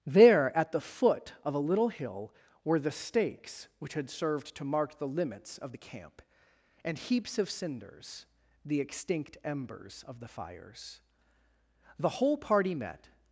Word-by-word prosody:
There 190 - +9
at 160 0 +2
the 165 - -1
foot - - +1
of 145 - -3
a 145 - 0
little 190 +11 +2
hill 110 - -9 0.3
were 160 +1 +3
the 155 +1 -2
stakes 225 - -3
which - - -10
had 150 -5 -5
served 150 -1 -4
to - - -10
mark 150 +1 -2
the 145 - -4
limits 170 +6 -5
of - - -12
the - - -13
camp, - - -17 0.6
and 165 -1 -3
heaps 245 -2 -2
of 200 - 0
cinders, 150 - -9 0.4
the 150 -1 0
extinct 155 +2 -5
embers 135 -6 -9
of 130 -3 -15
the 120 - -14
fires. - - -14 1.0
The - - -1
whole 285 +4 +3
party 200 - +2
met 130 - -10
150 Hz, 160 wpm, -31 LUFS, 140-185 Hz, 1.0 s, There